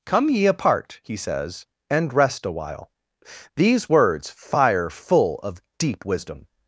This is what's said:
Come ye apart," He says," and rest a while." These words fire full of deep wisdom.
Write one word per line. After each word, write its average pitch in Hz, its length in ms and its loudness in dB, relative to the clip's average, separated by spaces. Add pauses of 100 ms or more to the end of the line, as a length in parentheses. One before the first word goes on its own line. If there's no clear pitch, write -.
Come 269 260 2
ye 202 160 4
apart," 185 540 0
He 107 160 -8
says," 80 500 -6 (240)
and 151 220 0
rest 135 320 2
a 90 80 -4
while." 76 400 -10 (640)
These 220 320 2
words 107 420 2
fire 107 580 0
full 101 500 0
of 95 220 -10 (160)
deep 143 280 -6
wisdom. 85 420 -6 (200)